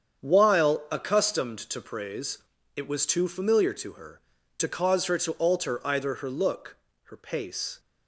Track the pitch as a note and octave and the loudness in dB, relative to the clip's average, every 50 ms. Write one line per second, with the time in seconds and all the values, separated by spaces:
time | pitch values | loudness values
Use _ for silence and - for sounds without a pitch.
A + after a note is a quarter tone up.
0 | _ _ _ _ - C3+ E3 G3+ G#3+ G#3+ G3 F3 D#3 D3 D3+ D#3 - - D3+ C#3 | _ _ _ _ 0 4 6 8 8 8 6 6 6 4 4 2 -2 -6 -6 -6
1 | - - G3 G#3+ G3+ - - D#3+ C3 A#2+ A2+ G#2 - _ - B2+ - - A#2+ A2+ | -2 2 2 2 2 2 -2 -2 -4 -4 -6 -10 -10 _ -10 -10 -8 -8 -8 -8
2 | G#2 G2+ G2 A#2+ C#3+ - - - _ _ _ _ _ _ _ C#3+ C#3+ C#3 C#3+ C3+ | -6 -6 -6 -8 -8 -8 -10 -12 _ _ _ _ _ _ _ -10 -6 -4 -2 -2
3 | - - - E3+ F3+ F3 - F#3 F#3+ G#3+ A3+ A3 F#3+ C3 G#2+ - - G#2 E2+ - | -2 0 0 0 -2 -2 -4 -4 0 2 4 4 4 2 -2 -4 -10 -12 -12 -12
4 | E2 D#2 E2 _ _ _ _ _ _ _ _ - E3+ D#3 - - F3 F#3 F#3+ F#3 | -18 -18 -18 _ _ _ _ _ _ _ _ -4 -4 -4 -2 -2 2 2 2 2
5 | - - F3+ D#3+ - E3 D#3 - E3 F3 F#3 F3 - C#3+ B2 A#2+ - C#3 C#3+ C#3 | 2 0 -2 0 0 -4 -2 0 2 2 2 2 0 -4 -4 -4 -2 -2 -2 0
6 | C3 C#3 B2+ - - C3 B2+ D3+ F#3+ E3+ A#2 - - - - _ _ _ _ _ | -2 -2 -4 -4 -6 -6 -4 0 0 0 -2 -2 -12 -20 -20 _ _ _ _ _
7 | _ _ A2+ _ _ - - D3+ A2+ F2+ - - - - - - _ _ _ _ | _ _ -20 _ _ -6 -6 -6 -6 -6 -8 -8 -10 -10 -12 -16 _ _ _ _
8 | _ | _